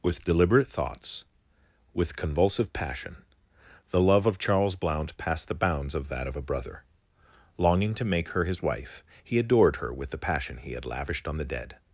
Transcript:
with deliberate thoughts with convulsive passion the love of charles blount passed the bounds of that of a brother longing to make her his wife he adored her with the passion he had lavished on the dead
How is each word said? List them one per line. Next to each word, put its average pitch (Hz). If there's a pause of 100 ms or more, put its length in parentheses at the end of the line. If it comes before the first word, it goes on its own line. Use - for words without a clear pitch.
with 87
deliberate 90
thoughts - (680)
with 87
convulsive 90
passion - (760)
the 92
love 98
of 104
charles 98
blount 78
passed -
the -
bounds 76
of 73
that 64
of 65
a 73
brother 65 (760)
longing 92
to 117
make 85
her 90
his 87
wife - (180)
he -
adored 117
her 60
with 67
the 73
passion 69
he 62
had 62
lavished 64
on 76
the 78
dead 64 (140)